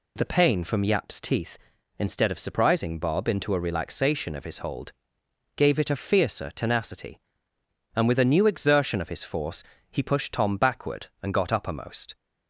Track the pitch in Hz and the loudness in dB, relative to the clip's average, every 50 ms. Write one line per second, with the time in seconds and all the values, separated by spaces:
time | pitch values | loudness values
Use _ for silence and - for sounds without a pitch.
0 | _ _ _ - - _ - - 180 151 107 90 85 - - 101 101 101 107 101 | _ _ _ -4 -4 _ 4 4 4 4 4 2 0 0 0 0 2 2 2 0
1 | _ - - - - - - 98 85 - - - _ _ _ _ _ _ _ - | _ -4 -6 -6 -2 -2 -2 -2 -2 -6 -14 -20 _ _ _ _ _ _ _ -4
2 | 104 98 - - 113 98 92 - - 98 - - 110 135 180 165 - 82 82 80 | -4 -4 0 0 0 0 0 -2 -4 -4 0 2 2 2 2 2 0 -4 -4 -2
3 | 87 82 78 87 - 113 101 98 - - 98 90 87 85 82 82 78 - - - | -2 0 -2 0 0 0 -2 0 0 0 -2 0 0 -2 -2 -2 -4 -2 -2 0
4 | 135 143 156 - - - 76 71 - 82 78 - - 78 69 64 65 - - _ | 0 0 0 -2 -4 -6 -8 -8 -6 -6 -6 -6 -6 -6 -8 -8 -10 -12 -16 _
5 | _ _ _ _ _ _ _ _ _ _ _ - 143 143 143 147 147 - 147 - | _ _ _ _ _ _ _ _ _ _ _ 2 2 2 4 2 0 -2 -2 -4
6 | - - 208 196 165 113 - - - 73 - - - 110 120 120 110 - - - | 0 2 2 2 4 2 0 -4 -4 -8 -6 -4 0 0 0 0 0 -4 -6 -6
7 | - 58 - _ _ _ _ _ _ _ _ _ _ _ _ _ _ _ _ 113 | -10 -12 -14 _ _ _ _ _ _ _ _ _ _ _ _ _ _ _ _ 2
8 | 113 117 123 123 127 127 143 175 214 214 170 - - 147 147 147 139 - - 98 | 2 4 4 4 4 6 6 6 4 4 2 2 2 4 4 4 4 0 -2 -2
9 | 85 - 85 - - - - 85 76 78 - - - - - _ _ _ - - | -2 -2 -4 -6 -6 -4 -4 -4 -2 -2 -2 -4 -4 -6 -20 _ _ _ -4 -4
10 | 135 - 143 143 - - - - 113 101 101 98 131 131 120 _ - - 57 - | -2 0 -2 -2 -2 -4 -2 0 0 0 2 2 2 2 2 _ -8 -8 -8 -8
11 | - - _ _ - 98 95 101 90 90 110 101 - - 80 65 50 - - - | -10 -16 _ _ -6 -2 0 0 0 0 -2 -2 -2 -4 -8 -8 -10 -8 -8 -8
12 | - - - _ _ _ _ _ _ | -8 -8 -14 _ _ _ _ _ _